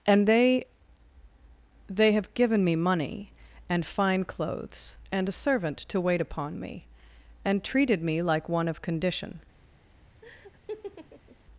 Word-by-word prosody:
And 205 0 +6
they 250 +3 +5 1.2
they 215 +2 +5
have 210 -2 -1
given 225 -5 +3
me 170 -2 +2
money, 185 +4 -1 0.4
and 175 -2 0
fine 190 +2 +1
clothes, - - -7 0.2
and 190 0 -1
a 195 - -2
servant 210 - 0
to 195 - -4
wait 180 -1 +1
upon 150 -2 -6
me, - - -11 0.6
and 195 -1 0
treated 260 -8 +2
me 165 0 -1
like 160 -2 0
one 170 -1 0
of 165 - -7
condition. 175 +2 -3
185 Hz, 125 wpm, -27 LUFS, 165-215 Hz, 1.2 s, And